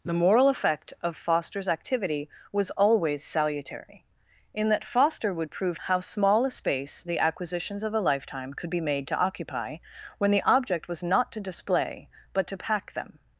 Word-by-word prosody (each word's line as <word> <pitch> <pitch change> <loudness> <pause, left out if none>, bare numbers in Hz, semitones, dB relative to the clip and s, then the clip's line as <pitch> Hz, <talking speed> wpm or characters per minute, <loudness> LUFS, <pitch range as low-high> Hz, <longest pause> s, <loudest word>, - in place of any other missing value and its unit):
The 170 - -3
moral 200 +11 +6
effect 155 - -1
of 170 -1 -2
Foster's 170 +5 -1
activity 165 - -1 0.3
was 200 -2 +1
always 195 -9 +3
salutary, 150 -2 -3 0.5
in 215 0 0
that 215 - +2
Foster 255 -6 +2
would 165 -3 -4
prove 180 -3 -3
how 185 -1 +1
small 205 +6 +3
a - - -3
space 140 - 0
the 170 -1 -3
acquisitions 175 +5 -1
of 215 0 -2
a 220 - +1
lifetime 140 -4 -2
could 170 - -7
be 175 -1 -1
made 140 -3 -2
to - - -1
occupy 190 +1 -2 0.4
when 200 0 +2
the 200 -1 +4
object 190 -11 +2
was 175 0 -4
not 190 +8 +2
to 215 - -6
display 190 -3 -1 0.2
but 190 -2 0
to 195 - -4
pack 210 +2 -3
them. - - -8
180 Hz, 175 wpm, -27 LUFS, 160-210 Hz, 0.5 s, moral